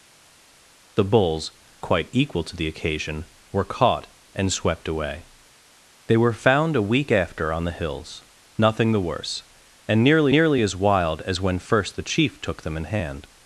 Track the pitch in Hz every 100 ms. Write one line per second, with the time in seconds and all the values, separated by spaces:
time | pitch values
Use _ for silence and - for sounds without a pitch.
0 | _ _ _ _ _ _ _ _ _ -
1 | 98 117 87 80 - - - - - -
2 | - 123 143 87 82 - 80 - 82 78
3 | - 76 80 - _ 98 92 - 120 76
4 | - - _ - 95 - 92 82 - 78
5 | 73 73 - - - _ _ _ _ _
6 | - 113 117 110 131 139 160 139 101 123
7 | 143 107 85 - 80 80 85 82 82 67
8 | 78 - - _ _ - 110 107 113 110
9 | 85 - - - - - _ _ - 110
10 | 127 160 143 143 160 135 104 92 101 98
11 | 82 80 - 90 92 90 - 113 90 -
12 | - - 147 - - 80 - 78 80 104
13 | 78 69 - -